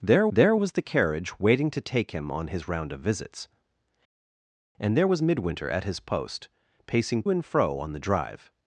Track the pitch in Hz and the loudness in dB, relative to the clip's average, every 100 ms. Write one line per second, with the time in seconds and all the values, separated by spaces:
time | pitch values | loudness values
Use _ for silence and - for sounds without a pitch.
0 | 95 147 214 104 180 220 202 - - 147 | 6 4 6 4 6 4 0 -2 0 0
1 | 87 76 90 - 101 127 151 - - 123 | 2 0 -6 0 2 4 2 -4 -2 -2
2 | 104 82 73 73 80 90 80 82 76 71 | -2 -6 -6 -6 -6 -6 -4 -6 -4 -4
3 | 90 104 - - - _ _ _ _ _ | -4 -4 -8 -16 -20 _ _ _ _ _
4 | _ _ _ _ _ _ _ _ 104 117 | _ _ _ _ _ _ _ _ 0 2
5 | 190 175 160 156 87 76 71 82 95 87 | 4 2 2 2 -2 -4 -4 -4 -4 -8
6 | - 87 60 - - _ _ _ - 120 | -4 -4 -4 -12 -16 _ _ _ -2 -2
7 | - 117 196 180 - 156 87 69 76 76 | 0 -2 0 -2 0 0 0 -2 -6 -6
8 | 92 95 60 52 - _ | 0 0 -2 -12 -20 _